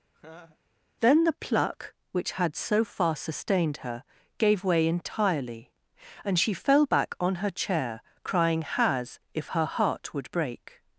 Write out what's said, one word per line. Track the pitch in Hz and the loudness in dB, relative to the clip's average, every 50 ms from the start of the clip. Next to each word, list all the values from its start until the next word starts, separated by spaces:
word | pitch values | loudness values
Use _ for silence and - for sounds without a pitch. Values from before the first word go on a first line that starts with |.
| _ _ _ _ - 156 160 170 170 160 _ _ _ _ _ _ _ _ _ _ | _ _ _ _ -20 -20 -20 -20 -20 -20 _ _ _ _ _ _ _ _ _ _
Then | - 233 285 320 330 | 6 6 6 8 6
the | 330 - | 4 0
pluck | _ - - 240 165 147 - - _ - - _ _ _ _ | _ -4 0 2 2 2 2 -2 _ -16 -18 _ _ _ _
which | - 180 170 - | -4 -4 -4 -4
had | - - 180 160 - | -2 -2 -2 -2 -2
so | - - - 214 214 226 | -6 -4 0 2 2 0
far | - - - 180 165 156 | 0 -2 0 0 0 0
sustained | - - - 151 - - - 196 185 170 156 143 | -2 -6 -8 -8 -8 -2 0 2 2 2 0 -2
her | - - 123 120 117 - _ _ _ _ _ _ | -6 -8 -8 -8 -8 -12 _ _ _ _ _ _
gave | _ 214 208 214 180 190 | _ 2 2 2 2 0
way | 190 170 165 160 | 0 2 2 2
entirely, | 165 170 175 - - - - 214 196 170 147 127 120 117 113 123 _ _ _ _ _ _ _ - - - - - | 2 0 -2 -4 -8 -4 0 0 0 0 -2 -4 -6 -10 -12 -16 _ _ _ _ _ _ _ -20 -20 -20 -8 -4
and | 202 185 | -2 0
she | 170 - 226 190 | 0 0 -2 -4
fell | - - - 277 294 302 | -2 2 4 4 4 4
back | - - 147 117 - - _ | 4 2 0 0 -2 -4 _
on | 175 180 190 | -2 -2 -2
her | 170 202 202 | -2 -4 -6
chair | 180 - - - 190 160 131 120 110 113 _ _ _ _ _ | -4 -6 -4 -2 -2 -2 -2 -4 -6 -10 _ _ _ _ _
crying | - - 180 165 165 165 160 | -2 0 2 2 2 2 0
has | 160 - - - 240 196 139 127 123 120 - - _ _ _ | -2 -4 -2 0 0 2 0 -2 -4 -8 -14 -20 _ _ _
if | 160 156 | -8 -6
her | - - 170 156 | -2 -2 -2 -2
heart | 143 - - 214 156 117 - - - - | -2 0 0 0 0 0 -4 -8 -8 -8
would | 143 127 - | -8 -8 -4
break. | - 175 156 127 120 _ _ - - _ _ _ _ | -4 -2 -2 -2 -6 _ _ -20 -20 _ _ _ _